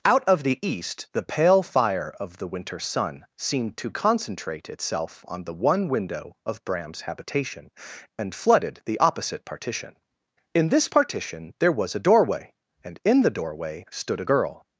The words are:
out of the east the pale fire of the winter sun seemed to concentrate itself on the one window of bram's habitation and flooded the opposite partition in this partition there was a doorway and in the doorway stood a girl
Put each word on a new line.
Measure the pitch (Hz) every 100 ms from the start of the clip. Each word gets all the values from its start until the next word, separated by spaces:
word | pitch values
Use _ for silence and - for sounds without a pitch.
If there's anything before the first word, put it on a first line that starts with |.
out | 190 262 -
of | 180
the | 131 131
east | 202 98 - - -
the | 113
pale | 95 - 165 190
fire | 175 135 113 95 78 -
of | 98 90
the | 92
winter | 90 - 90
sun | - 135 95 69 - -
seemed | - 139 113 -
to | 113
concentrate | - 208 233 - 92 - 80 -
itself | - - 82 82 - -
on | 90
the | 87
one | 85 120 190 185
window | 123 90 82 - - -
of | 104
bram's | - 90 78 -
habitation | - 85 - 143 135 - 71 _ - - - -
and | 101
flooded | - 220 233 78 - -
the | 110
opposite | 165 - - -
partition | - 73 - - - _ _ _ _ _ _
in | 170 160
this | 285 -
partition | 285 277 104 - 80 80 _
there | 175
was | 127 92 104
a |
doorway | 131 226 135 78 - _ _ _
and | 90 85
in | 190 269
the | 202
doorway | 98 80 78 80 78 -
stood | - - 95
a |
girl | 117 135 82 - _